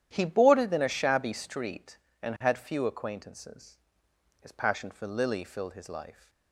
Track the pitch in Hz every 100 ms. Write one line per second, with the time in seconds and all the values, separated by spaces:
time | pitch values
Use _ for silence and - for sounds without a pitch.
0 | _ - 175 214 254 269 233 165 135 -
1 | 139 135 123 104 - 139 113 85 - -
2 | _ _ 117 113 127 123 - 151 120 -
3 | 110 104 104 92 - - - _ _ _
4 | _ _ _ _ - - 113 101 98 -
5 | 104 104 127 104 87 - 92 87 87 80
6 | 82 - _ _ _